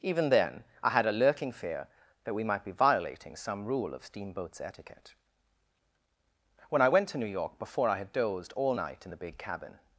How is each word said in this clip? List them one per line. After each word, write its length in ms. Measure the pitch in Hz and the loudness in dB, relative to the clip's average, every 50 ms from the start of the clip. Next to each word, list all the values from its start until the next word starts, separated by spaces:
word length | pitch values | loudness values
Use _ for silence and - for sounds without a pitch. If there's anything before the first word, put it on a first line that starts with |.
Even 280 | - 185 175 170 160 143 | -2 0 0 2 4 6
then 340 | 131 110 90 71 64 82 - _ _ - | 6 6 6 4 -2 -12 -18 _ _ 0
I 80 | - - | 0 4
had 160 | 117 123 110 | 4 4 4
a 60 | 110 | 4
lurking 400 | 104 110 123 139 151 - 151 131 | 2 4 4 4 4 2 -6 -8
fear 360 | 113 - - 87 80 71 69 _ _ _ _ _ _ _ _ | -8 -6 -6 -6 -6 -6 -8 _ _ _ _ _ _ _ _
that 100 | - 104 | -6 -4
we 100 | 107 110 | -2 0
might 220 | 110 104 98 - | -2 -2 -2 -4
be 60 | 98 | -10
violating 640 | 92 - 131 139 135 98 85 73 65 - - - 67 | 0 4 4 4 4 4 0 -4 -10 -12 -16 -16 -16
some 300 | - - 113 101 101 104 | -10 -8 -6 -6 -6 -4
rule 280 | 110 131 135 104 78 65 | -4 -4 -2 -2 -4 -6
of 120 | 64 - | -10 -12
steamboats 560 | - - 107 101 98 90 98 90 80 - - | -14 -12 -10 -10 -8 -8 -8 -8 -8 -10 -10
etiquette. 520 | 67 95 - - - - - - _ - - _ _ _ _ _ _ _ _ _ _ _ _ _ _ _ _ _ _ _ _ _ _ _ _ _ _ _ _ _ - _ | -12 -12 -12 -14 -18 -18 -20 -20 _ -20 -20 _ _ _ _ _ _ _ _ _ _ _ _ _ _ _ _ _ _ _ _ _ _ _ _ _ _ _ _ _ -8 _
When 120 | 151 143 | 4 4
I 80 | 127 | 6
went 200 | 131 151 190 202 190 | 6 6 4 4 2
to 80 | - | -4
New 80 | 143 113 | -4 -4
York 320 | 104 98 92 80 - - | -4 -2 -4 -4 -4 -6
before 320 | _ 107 - - - 127 110 | _ -12 -6 -2 0 2 2
I 80 | 101 | 0
had 140 | 95 98 98 | -2 -4 -6
dozed 420 | - 135 117 107 98 90 90 - - | -2 -2 0 0 -2 -4 -8 -8 -4
all 180 | - 135 135 | -2 0 0
night 340 | 127 107 85 73 65 - - | 0 -2 -4 -6 -8 -12 -12
in 80 | 92 | -14
the 60 | 87 | -12
big 200 | 82 90 85 76 | -10 -10 -12 -12
cabin. 380 | - - 90 90 80 78 - - - _ _ _ | -10 -8 -8 -8 -8 -8 -14 -18 -20 _ _ _